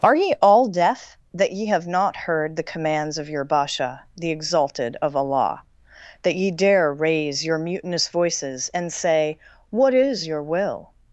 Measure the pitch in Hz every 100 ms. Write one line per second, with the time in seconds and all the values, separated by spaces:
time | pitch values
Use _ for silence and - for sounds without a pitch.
0 | 208 302 381 - 202 214 254 175 175 254
1 | - - _ 175 190 190 214 185 175 180
2 | 196 - - 160 156 160 156 165 156 156
3 | 151 151 147 151 143 151 143 - 127 131
4 | - - 165 156 156 170 139 - 120 117
5 | 151 143 139 135 98 - _ _ _ -
6 | - - 180 170 196 165 196 196 156 143
7 | 160 160 151 143 160 160 165 185 180 170
8 | - 170 175 - 139 127 - 180 175 -
9 | 180 160 151 156 - - _ 214 269 254
10 | 277 233 160 151 147 170 196 113 78 _
11 | _